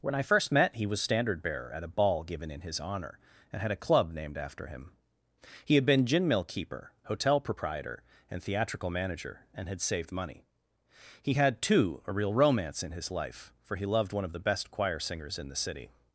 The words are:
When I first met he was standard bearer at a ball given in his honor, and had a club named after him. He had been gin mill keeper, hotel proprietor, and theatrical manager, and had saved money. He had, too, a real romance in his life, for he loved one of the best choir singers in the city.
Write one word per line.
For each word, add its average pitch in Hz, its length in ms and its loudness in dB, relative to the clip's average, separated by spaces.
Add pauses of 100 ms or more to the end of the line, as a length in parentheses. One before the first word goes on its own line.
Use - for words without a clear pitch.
When 139 140 -2
I 139 80 0
first - 280 2
met 147 280 4
he 107 80 0
was 101 160 0
standard 110 420 0
bearer 62 300 -4
at 82 80 -6
a 82 120 -8
ball 95 280 4
given 80 300 -6
in 73 100 -10
his 80 180 -8
honor, 90 380 -6 (340)
and 98 80 -6
had 107 120 -2
a - 140 -4
club 110 260 4
named 76 260 -6
after 71 300 -8
him. 67 240 -12 (760)
He 156 80 4
had 139 120 6
been 135 200 6
gin 170 220 4
mill 104 160 4
keeper, - 480 -8 (140)
hotel 135 340 2
proprietor, 76 640 -6 (260)
and 90 140 -8
theatrical 101 480 -2
manager, 90 540 -6 (100)
and 92 120 -8
had 95 140 -6
saved 87 300 -4
money. 90 320 -8 (760)
He 139 140 -2
had, 135 300 2
too, 113 440 4
a - 60 -4
real 101 220 0
romance 117 500 4
in 80 80 -8
his 85 180 -8
life, 78 520 -6
for - 140 -6
he 98 100 -4
loved 104 260 2
one 101 140 -2
of 80 80 -8
the 85 60 -6
best 98 300 0
choir 92 300 -2
singers 80 380 -8
in 69 100 -8
the 69 80 -12
city. 73 340 -6 (240)